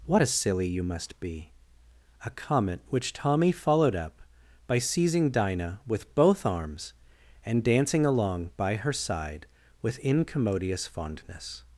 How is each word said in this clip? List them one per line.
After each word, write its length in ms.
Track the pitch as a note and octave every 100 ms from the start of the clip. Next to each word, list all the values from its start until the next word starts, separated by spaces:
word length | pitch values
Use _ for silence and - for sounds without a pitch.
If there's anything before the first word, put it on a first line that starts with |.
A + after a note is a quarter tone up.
What 180 | - D#3+
a 60 | C#3
silly 400 | - G#2 F#2 F#2
you 160 | F2+
must 360 | F2+ E2+ - -
be!" 300 | F2+ D#2+ D#2+ - - - - - _ _
a 60 | -
comment 520 | - - C#3+ G2 F2+ -
which 240 | C3 -
Tommy 400 | - C#3+ D3 F3
followed 420 | F3 - D#3 D3
up 260 | F#2 D#2+ - - - - - -
by 120 | A#2+
seizing 520 | B2 - E3+ E3+ D3+
Dinah 500 | B2 G2 F#2 F2 G2 -
with 280 | A2 -
both 300 | - E3+ G3
arms, 480 | A2+ F2 D#2 D2+ - - - - - -
and 180 | - A#2
dancing 420 | A#2 A#2+ C#3 D#3+
along 460 | D3 B2+ G2+ F2 F2 -
by 200 | G2 G#2
her 160 | C#3+
side 540 | C3+ - E2+ D2+ D2+ - _ _ _
with 180 | A2+ -
incommodious 840 | C#3 D3 D#3+ D3 A2 F#2+ F#2 F#2 -
fondness. 760 | - D#2 D#2 - - - - -